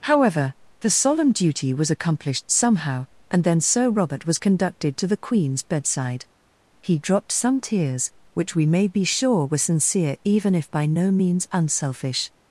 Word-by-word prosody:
However, 210 Hz, -, +2 dB, 0.2 s
the 225 Hz, -, -1 dB
solemn 280 Hz, -, +4 dB
duty 150 Hz, -, 0 dB
was 155 Hz, +3 st, 0 dB
accomplished 150 Hz, -4 st, -3 dB
somehow, 160 Hz, -, +2 dB, 0.2 s
and 180 Hz, -2 st, +2 dB
then 170 Hz, -2 st, +2 dB
Sir 245 Hz, +9 st, +3 dB
Robert 170 Hz, -10 st, -2 dB
was 165 Hz, -2 st, 0 dB
conducted 180 Hz, -7 st, -1 dB
to 190 Hz, -, -2 dB
the 210 Hz, -, 0 dB
Queen's 150 Hz, -, -1 dB
bedside. 135 Hz, -6 st, -3 dB, 0.6 s
He 175 Hz, -, 0 dB
dropped 190 Hz, +7 st, -1 dB
some 260 Hz, +2 st, +1 dB
tears, 145 Hz, -, -2 dB, 0.2 s
which 170 Hz, +1 st, -4 dB
we 160 Hz, -2 st, +2 dB
may 175 Hz, +6 st, +3 dB
be 200 Hz, 0 st, -1 dB
sure 220 Hz, -, +2 dB
were 150 Hz, +2 st, -2 dB
sincere, 155 Hz, 0 st, +2 dB
even 205 Hz, -2 st, +2 dB
if 160 Hz, -5 st, -4 dB
by 150 Hz, -1 st, -1 dB
no 170 Hz, +5 st, +1 dB
means 180 Hz, -1 st, +1 dB
unselfish. 145 Hz, -6 st, -2 dB
170 Hz, 165 wpm, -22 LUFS, 145-205 Hz, 0.6 s, solemn